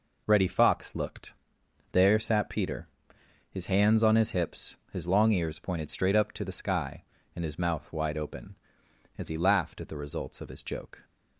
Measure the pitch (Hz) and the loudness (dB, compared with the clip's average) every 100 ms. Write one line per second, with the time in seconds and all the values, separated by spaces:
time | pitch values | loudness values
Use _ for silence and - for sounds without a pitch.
0 | _ _ - 104 92 - 117 90 - - | _ _ 2 4 4 4 4 4 -4 -4
1 | 73 - - _ _ _ _ _ _ 92 | -6 -6 -18 _ _ _ _ _ _ 4
2 | 95 107 - 107 - - 95 64 - _ | 4 4 2 0 0 -2 -2 -4 -10 _
3 | _ - _ _ _ 95 90 95 104 110 | _ -20 _ _ _ -8 0 2 4 4
4 | 110 110 110 92 82 - - - _ 95 | 4 4 2 0 -2 -2 -6 -8 _ -6
5 | 85 98 110 98 80 76 - 87 78 - | 0 2 4 2 0 -4 -6 -4 -4 0
6 | 95 104 104 - 95 - - 90 69 78 | 2 2 0 -4 -4 -4 -2 -2 -2 -10
7 | _ _ _ - 82 73 87 80 - 78 | _ _ _ -6 -4 -2 -2 -2 -4 -4
8 | 78 76 78 67 57 101 _ _ _ _ | -2 -2 -6 -8 -12 -18 _ _ _ _
9 | _ - 90 80 92 101 76 - 85 76 | _ -8 -6 0 2 2 -2 -10 -8 -6
10 | 73 80 67 - 73 73 - 69 - - | -4 -4 -6 -8 -10 -10 -6 -8 -8 -20
11 | _ _ _ | _ _ _